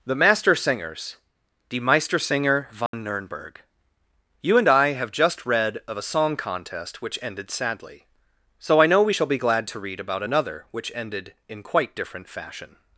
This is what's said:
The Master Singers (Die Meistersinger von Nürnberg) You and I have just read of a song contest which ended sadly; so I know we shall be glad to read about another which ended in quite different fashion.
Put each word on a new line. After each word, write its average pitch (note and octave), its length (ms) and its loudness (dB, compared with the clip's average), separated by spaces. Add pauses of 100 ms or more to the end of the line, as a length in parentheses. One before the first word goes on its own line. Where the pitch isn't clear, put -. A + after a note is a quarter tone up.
The C3 120 -2
Master F#3 400 4
Singers F2+ 600 -4 (520)
(Die B2 80 -6
Meistersinger C#3+ 920 2
von A2+ 320 -6
Nürnberg) F#2 540 -8 (840)
You F#3+ 160 4
and A3+ 100 6
I C#3 260 6
have B2+ 180 -4
just - 340 0
read A2+ 420 0
of A2 80 -6
a G#2 120 -8
song D#3 280 0
contest F2+ 680 -8
which A2+ 180 -6
ended G2 300 -10
sadly; F#2 560 -6 (500)
so D#3 240 4
I D#3+ 60 8
know F#3+ 160 6
we G#3+ 100 2
shall E3 140 0
be C#3 100 0
glad A2+ 320 2
to A2 120 -10
read G2 200 -8
about F#2+ 240 -4
another A2 480 -2
which - 240 -8
ended G#2 400 -8 (140)
in G#2 160 -12
quite D3+ 320 0
different F#2 320 -8
fashion. D#2 480 -14 (200)